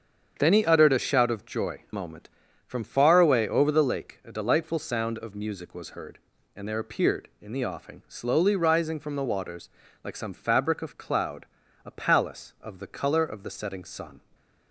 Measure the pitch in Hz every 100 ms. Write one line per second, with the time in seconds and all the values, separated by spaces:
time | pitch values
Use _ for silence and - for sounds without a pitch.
0 | _ _ _ _ 151 208 202 156 156 127
1 | - 135 120 110 - 117 95 71 _ 107
2 | 85 80 - _ _ _ _ 123 107 -
3 | 147 180 165 127 104 113 143 147 139 92
4 | - - - 92 104 151 - 165 - 117
5 | 113 110 113 101 107 95 87 87 82 -
6 | 78 76 _ _ _ - 104 110 110 -
7 | 170 87 - _ 104 127 110 85 - 82
8 | _ - 120 139 190 202 165 165 160 160
9 | 151 143 135 98 90 87 - _ - _
10 | 107 - 107 92 - 117 139 156 156 -
11 | - 127 82 73 - _ _ _ - -
12 | - 160 85 65 - _ 110 95 95 -
13 | 139 160 160 104 98 - 101 95 90 -
14 | 78 - _ _ _ _ _